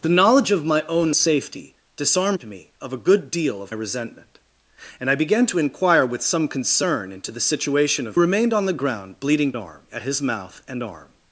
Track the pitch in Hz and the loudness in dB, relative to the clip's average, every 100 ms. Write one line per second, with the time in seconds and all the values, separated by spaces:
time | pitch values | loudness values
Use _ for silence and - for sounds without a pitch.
0 | 160 175 202 269 180 190 151 156 - 165 | 4 6 6 6 4 0 2 0 0 0
1 | 160 147 165 151 - - 78 _ _ - | 2 2 2 2 -2 -16 -18 _ _ -4
2 | 143 180 190 196 110 95 78 _ 131 127 | 0 0 0 -2 -6 -16 -18 _ -10 -2
3 | 170 196 135 170 151 101 98 110 107 120 | 4 2 2 -2 -2 -4 -8 -8 -6 -6
4 | 117 - - _ _ _ _ _ - - | -8 -12 -20 _ _ _ _ _ -20 -6
5 | 131 139 151 214 240 180 147 - 180 165 | -2 0 2 2 2 2 -2 0 4 4
6 | 127 120 - 170 151 139 120 - 185 135 | 4 -2 -2 0 0 -2 -2 0 0 -2
7 | 95 95 - 117 - 151 - 143 147 - | -4 -10 -12 -6 -2 -2 0 2 2 0
8 | 117 131 175 202 233 220 196 156 135 110 | 0 2 2 2 2 2 0 0 -2 -2
9 | 95 92 139 151 143 120 87 73 _ 117 | -8 -6 0 2 0 -2 -10 -16 _ -8
10 | 113 139 139 110 92 - - 127 113 80 | -6 -4 -2 -4 -8 -18 -12 -8 -8 -10
11 | 76 _ _ | -18 _ _